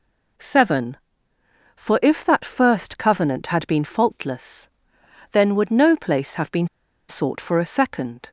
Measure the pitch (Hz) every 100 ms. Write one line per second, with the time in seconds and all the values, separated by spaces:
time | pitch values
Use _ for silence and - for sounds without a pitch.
0 | _ _ _ _ - 285 226 135 120 -
1 | _ _ _ _ _ _ _ _ - 214
2 | 285 311 - 302 - - 247 214 - -
3 | 214 208 156 131 - 170 - 156 147 -
4 | 233 - 139 123 - - - _ _ _
5 | _ _ - 208 202 202 208 226 311 320
6 | - 139 135 - 151 170 175 _ _ _
7 | - - 139 - - 170 170 - 262 -
8 | 127 120 -